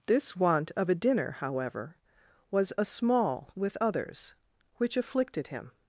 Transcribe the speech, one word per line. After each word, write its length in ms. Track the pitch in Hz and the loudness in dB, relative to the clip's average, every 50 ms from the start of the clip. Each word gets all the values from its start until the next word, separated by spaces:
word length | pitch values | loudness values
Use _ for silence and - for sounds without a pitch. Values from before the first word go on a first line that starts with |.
| _ | _
This 280 | - 220 277 - - - | 2 2 2 2 -2 0
want 360 | 180 180 175 165 151 156 - - | 2 4 4 4 4 2 -2 -2
of 140 | - 165 170 | -2 2 2
a 60 | 180 | 0
dinner, 420 | 170 - 247 269 208 131 - - - | 2 4 2 2 2 0 -2 -6 -6
however, 560 | 143 135 139 131 127 123 - 113 110 156 - _ _ _ _ _ _ _ _ _ _ _ | -6 -2 -2 -2 -4 -2 -4 -6 -8 -8 -12 _ _ _ _ _ _ _ _ _ _ _
was 240 | - 196 196 190 - | 0 0 0 2 0
a 80 | - 208 | -2 -2
small 680 | - - - 233 233 247 247 220 156 131 - - - _ | -2 -2 0 2 2 4 4 2 2 -2 -4 -8 -14 _
with 220 | 190 196 202 - - | -4 -4 -4 -2 0
others 540 | 220 220 175 143 - - - - - - - _ _ _ _ _ _ _ _ _ | -2 0 0 -2 -4 -4 -6 -8 -8 -8 -10 _ _ _ _ _ _ _ _ _
which 180 | 240 240 - | -2 0 0
afflicted 520 | 254 247 - - 262 254 - - 160 135 - | -2 -4 0 0 0 0 0 -2 -8 -6 -6
him. 240 | 143 117 - 120 _ _ _ | -10 -10 -10 -12 _ _ _